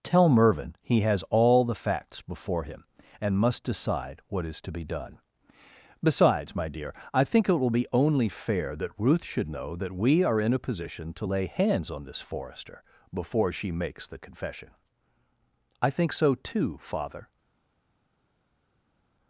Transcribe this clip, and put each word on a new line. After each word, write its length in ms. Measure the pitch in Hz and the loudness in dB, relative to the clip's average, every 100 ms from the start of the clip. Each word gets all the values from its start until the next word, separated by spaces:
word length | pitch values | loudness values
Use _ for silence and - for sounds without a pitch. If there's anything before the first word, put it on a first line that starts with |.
Tell 260 | - 180 170 | 2 4 6
Mervyn 460 | 117 113 82 64 - | 8 6 4 -6 -12
he 200 | - 117 | 0 2
has 220 | 107 101 - | 4 0 2
all 340 | 110 120 127 | 2 6 6
the 120 | 120 | 4
facts 460 | 110 107 85 - - | -2 -2 -4 -6 -18
before 400 | - 87 - 85 | -12 -10 -4 -4
him, 220 | 73 - - _ _ - | -4 -12 -18 _ _ -6
and 180 | 104 98 | -2 2
must 260 | 120 120 | 2 0
decide 580 | - 110 - 78 65 69 _ | -4 -4 -2 -4 -4 -14 _
what 180 | 98 82 | -4 -4
is 140 | 78 | -8
to 100 | - | -8
be 120 | 85 | -8
done. 360 | 78 80 64 - _ _ _ _ - - _ _ | -6 -6 -8 -16 _ _ _ _ -20 -20 _ _
Besides, 520 | 156 - 165 87 73 | -2 4 4 4 -4
my 120 | 90 80 | -6 -6
dear, 280 | 76 71 - - | -6 -10 -10 -2
I 100 | 131 | 0
think 240 | 135 233 202 | 4 2 4
it 100 | 170 | 2
will 120 | 127 | 2
be 180 | 117 123 | 2 2
only 340 | 123 147 143 110 | 2 4 4 0
fair 480 | - - 98 71 | -2 -2 -2 -2
that 240 | 76 87 - | -4 -8 0
Ruth 240 | 113 170 | 2 2
should 260 | - - 127 | 0 -4 -4
know 260 | 67 82 | -4 -6
that 160 | 85 92 | -6 -6
we 320 | 90 117 160 | 0 2 4
are 180 | 175 110 | 2 2
in 120 | 110 | 2
a 60 | 127 | 0
position 540 | - 92 82 - 82 | -2 -6 -8 -10 -10
to 140 | - | -6
lay 240 | 101 98 92 | -2 -2 -2
hands 440 | - 208 131 78 | 0 0 0 -4
on 140 | 73 | -10
this 160 | 69 73 | -10 -14
Forester 640 | - 78 64 - - - _ _ _ | -10 -10 -10 -14 -18 -18 _ _ _
before 380 | 95 85 117 95 | -10 -4 0 0
she 200 | 80 98 | -2 -6
makes 360 | 85 82 - - | -4 -6 -8 -16
the 120 | 69 | -16
confession." 500 | - - 80 - - _ _ _ _ _ _ _ _ _ _ _ | -16 -10 -10 -10 -20 _ _ _ _ _ _ _ _ _ _ _
"I 80 | 139 | -2
think 240 | - 170 | 0 -2
so 220 | - 151 | 2 2
too, 420 | 127 - 220 123 - | 2 -4 -4 -2 -4
father. 480 | - 82 76 87 107 _ _ _ _ _ _ _ _ _ _ _ _ _ _ _ _ _ _ _ | -8 -8 -6 -12 -18 _ _ _ _ _ _ _ _ _ _ _ _ _ _ _ _ _ _ _